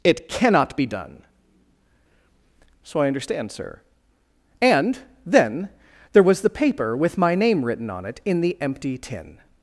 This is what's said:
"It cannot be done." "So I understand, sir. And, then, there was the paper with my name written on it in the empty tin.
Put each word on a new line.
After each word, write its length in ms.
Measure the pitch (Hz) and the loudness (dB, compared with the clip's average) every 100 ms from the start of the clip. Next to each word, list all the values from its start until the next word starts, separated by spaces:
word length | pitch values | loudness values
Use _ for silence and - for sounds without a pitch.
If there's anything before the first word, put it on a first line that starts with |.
"It 260 | 180 160 - | 4 2 -4
cannot 460 | - 233 175 127 | 0 4 4 2
be 100 | - | -2
done." 380 | 127 101 69 67 _ _ _ _ _ _ _ _ _ _ _ _ _ _ _ _ | -4 -6 -10 -18 _ _ _ _ _ _ _ _ _ _ _ _ _ _ _ _
"So 160 | - 160 | -8 -2
I 60 | 139 | -2
understand, 440 | 139 - 175 107 | -2 -6 -6 -8
sir. 300 | - 92 - _ _ _ _ _ _ _ _ | -10 -14 -14 _ _ _ _ _ _ _ _
And, 380 | 254 156 190 269 - _ | 2 2 0 -4 -12 _
then, 440 | - 240 113 127 196 _ _ _ _ | 2 2 2 -4 -10 _ _ _ _
there 100 | 208 | 4
was 180 | 185 190 | 6 4
the 80 | 208 | 0
paper 460 | - 294 - 113 120 | 0 -2 0 -4 0
with 200 | 165 196 | -2 0
my 180 | 175 | 0
name 280 | 175 233 190 | 2 0 0
written 260 | 120 113 113 | -2 -4 -6
on 160 | 92 | -8
it 160 | 95 - | -10 -8
in 160 | - 175 | -4 -2
the 160 | 175 175 | -2 -2
empty 360 | 139 135 139 | -6 -6 -8
tin. 440 | 127 - 101 76 - _ _ | -8 -10 -14 -14 -20 _ _